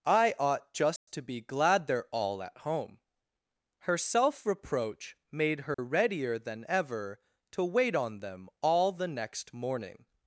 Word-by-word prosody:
"I 225 +1 +7
ought 140 0 0
just 155 +1 0
to 155 - -6
be 125 -3 -8
glad 155 - +4
they're 120 -4 -1
all 100 -4 -2
at 90 - -11
home." - - -4 0.8
Her 175 -1 0
self 255 - +3
reproach 130 - -3 0.2
made 155 -1 0
her 140 -4 -3
readier 140 - +1
than 115 0 -9
ever 115 - -1 0.3
to 185 - -1
wait 240 +7 +3
on 110 -4 -2
them 95 -2 -11
all 170 +5 +5
the 185 0 -3
next 115 -9 -6
morning. 125 0 -6
145 Hz, 150 wpm, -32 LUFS, 115-180 Hz, 0.8 s, I